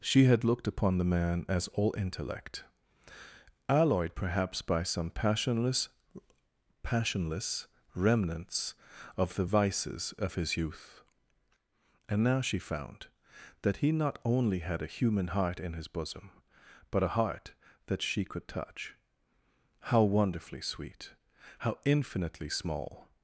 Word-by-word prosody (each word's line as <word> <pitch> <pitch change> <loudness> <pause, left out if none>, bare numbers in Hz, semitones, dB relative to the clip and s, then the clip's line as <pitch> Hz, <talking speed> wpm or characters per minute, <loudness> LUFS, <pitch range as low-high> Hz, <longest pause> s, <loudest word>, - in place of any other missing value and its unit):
She 135 0 +8
had 120 -4 +7
looked 120 0 +2
upon 100 -3 +2
the 90 0 +2
man 85 0 +1
as 90 -1 0
all 105 +2 +1
intellect, 95 -3 -6 1.0
alloyed 135 - +4
perhaps 95 -1 -1
by 85 -2 +1
some 85 -1 -2
passionless 120 +4 +2 0.9
passionless 100 -8 -1 0.3
remnants 90 -4 +1 0.4
of 90 -1 0
the 95 - +1
vices 100 +1 +1
of - - -3
his 80 -3 0
youth; 80 -2 -6 1.1
and 105 +1 +2
now 130 +2 +4
she 115 -6 0
found - - -8 0.5
that 100 -1 +1
he 145 +2 +3
not 155 -3 0
only 115 -6 +2
had 80 -1 -4
a 75 - -7
human 105 -7 +1
heart 90 -1 -1
in 85 -2 -6
his 80 -1 -8
bosom, 80 -3 -7 0.6
but - - +2
a - - 0
heart - - -1 0.4
that - - -2
she - - +1
could - - -10
touch. - - -8 0.8
How 115 -2 +4
wonderfully 100 -5 +1
sweet! - - -7 0.4
How - - -2
infinitely 90 - 0
small! - - -5
95 Hz, 130 wpm, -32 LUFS, 85-115 Hz, 1.1 s, She